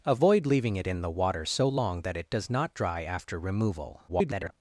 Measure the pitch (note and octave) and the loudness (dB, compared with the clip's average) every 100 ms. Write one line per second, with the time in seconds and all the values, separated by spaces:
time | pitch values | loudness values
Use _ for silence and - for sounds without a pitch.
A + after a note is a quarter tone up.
0 | - B2 F3 G#3 C#3+ C#3 A#2 F#2+ F#2 F2+ | 0 4 6 4 4 2 2 -2 -2 -2
1 | F2 E2 F#2 F2 D#2 - C3 C3+ A2 F2 | -2 0 0 0 -2 0 2 2 0 -2
2 | F#2 E2+ - A#2 - B2 D#3+ - F#2 E2+ | -4 -6 -4 -4 -2 -2 -2 -2 -2 -2
3 | D#2+ F2+ - F2 F2+ G2+ A2 D#2+ C#2 - | -4 -6 -6 -6 -2 0 0 -2 -10 -12
4 | - F2 D#2+ G2 - _ | -2 0 0 -2 -6 _